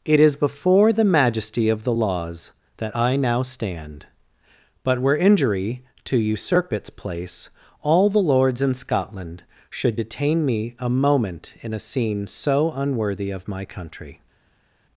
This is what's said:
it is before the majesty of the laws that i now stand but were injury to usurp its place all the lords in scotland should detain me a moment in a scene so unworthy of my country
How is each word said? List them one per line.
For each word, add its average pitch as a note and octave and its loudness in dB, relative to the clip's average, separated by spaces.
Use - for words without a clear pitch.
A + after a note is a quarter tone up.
it D3+ 4
is D3+ 6
before F#3 4
the A3 2
majesty A#2+ 2
of A2 0
the B2 0
laws F2+ -2
that A2 -6
i A#2+ 0
now B2 0
stand E2 -8
but B2+ 0
were C#3 2
injury B2 2
to C3 0
usurp A2 0
its G2+ -4
place - -10
all F3+ 2
the G#3 2
lords C3 2
in C3+ 0
scotland F#2 -6
should A2+ 0
detain D3 -2
me A#2 -2
a B2 -2
moment B2+ 0
in A2 -6
a A2 -4
scene G#2 -2
so C#3+ 0
unworthy A2 -2
of F#2 -8
my G2 -6
country E2 -14